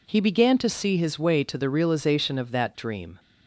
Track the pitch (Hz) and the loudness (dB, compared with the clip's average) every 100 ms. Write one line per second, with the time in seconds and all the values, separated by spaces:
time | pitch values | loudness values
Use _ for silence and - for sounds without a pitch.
0 | - 214 208 180 240 262 233 - 202 185 | 0 0 2 4 4 4 0 -2 0 0
1 | 165 147 165 156 135 135 135 147 165 156 | 0 0 0 0 0 -4 -2 0 0 0
2 | 151 147 - 135 120 123 113 - 113 101 | 2 0 0 -4 -4 -2 -4 -4 -8 -8
3 | 85 92 _ _ | -10 -16 _ _